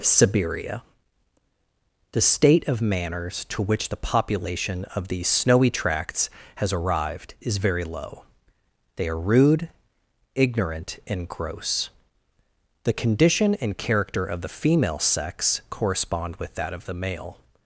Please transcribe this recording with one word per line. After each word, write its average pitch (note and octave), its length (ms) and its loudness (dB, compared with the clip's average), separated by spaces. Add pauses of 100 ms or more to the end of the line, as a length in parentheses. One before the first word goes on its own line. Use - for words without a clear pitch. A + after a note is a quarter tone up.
SIBERIA. G2+ 760 2 (1300)
The A#2 80 2
state - 460 6
of A#2+ 140 -2
manners F2 640 -2
to - 160 -4
which G#2+ 280 0
the - 80 -4
population F#2 880 -2 (100)
of F#2 120 -4
these F2+ 200 -4
snowy B2+ 420 4
tracts - 600 -2 (260)
has F#2+ 180 -2
arrived E2+ 640 -2
is G#2 180 -2
very F#2 260 0
low. D#2+ 400 -8 (760)
They F2 100 0
are D#2+ 120 -2
rude, C#3 500 4 (680)
ignorant, G#2 720 0
and F2+ 220 -4
gross. - 600 -6 (920)
The B2+ 100 0
condition E3 680 2
and G#2 160 -4
character G#2 480 -2
of F2+ 160 -6
the D#2 80 -8
female C#3+ 500 2
sex - 680 -2
correspond E2+ 680 -2
with - 180 -8
that E2 180 -4
of F2+ 120 -12
the F#2 100 -6
male. F2+ 420 -6 (280)